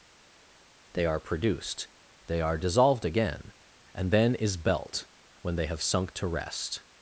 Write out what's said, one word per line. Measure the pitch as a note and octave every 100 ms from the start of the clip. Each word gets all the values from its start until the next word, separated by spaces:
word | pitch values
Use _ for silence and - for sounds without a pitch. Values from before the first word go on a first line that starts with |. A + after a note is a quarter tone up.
| - - - - - - - - -
They | - E2
are | D#2
produced, | - E2 A2 D#2 - - - - - - -
they | E2+
are | D#2+ E2
dissolved | F#2 G2 C3+ C3
again, | E2+ G#2+ G#2 - - - - - -
And | - F#2
then | G#2+ A#2 B2+
is | G#2+ F#2
belt, | F#2 E2 - - - - - -
when | F2 E2+
they | D#2+
have | D2+
sunk | - F#2 F#2
to | - F#2
rest!" | D#2+ D#2+ - - - - -